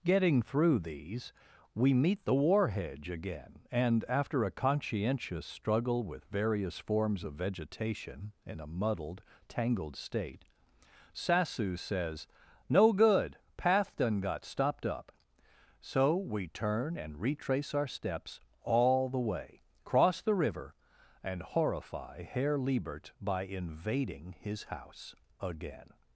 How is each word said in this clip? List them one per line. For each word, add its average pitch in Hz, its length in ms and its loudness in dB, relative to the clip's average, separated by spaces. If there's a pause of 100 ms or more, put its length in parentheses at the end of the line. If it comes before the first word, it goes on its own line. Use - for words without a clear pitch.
Getting 180 380 6
through 147 380 4
these 80 520 -6 (440)
we 131 180 6
meet 156 320 2
the 117 100 4
war 165 340 4
hedge 80 400 -4
again, 85 520 -8 (100)
and 120 380 4
after 135 340 0
a 98 80 0
conscientious 123 960 -2
struggle 120 580 -2
with 73 260 -8
various 104 500 0
forms 107 440 0
of 76 120 -8
vegetation 95 1000 -6 (120)
in - 140 -10
a 78 80 -8
muddled, 87 540 -2 (260)
tangled 101 480 -2
state, 82 480 -6 (720)
Sasu 127 640 0
says, 85 500 -4 (400)
"No 208 260 6
good, 185 440 4 (200)
path 190 380 2
done 110 260 2
got 92 220 -2
stopped - 440 -2
up," 71 240 -6 (680)
so 139 360 2
we 110 320 -2
turn 113 500 -2
and 78 240 -8
retrace 139 540 0
our 143 120 0
steps - 520 -6 (240)
all 127 440 4
the 127 120 -2
way, 95 420 -2 (220)
cross 165 360 4
the 214 160 0
river, 82 380 -2 (500)
and 95 200 -4
horrify 87 800 -2
Herr 143 340 -2
Liebert 110 540 -2 (100)
by 98 220 -2
invading 90 960 -4
his 104 240 -6
house - 500 -12 (260)
again. 78 500 -8 (260)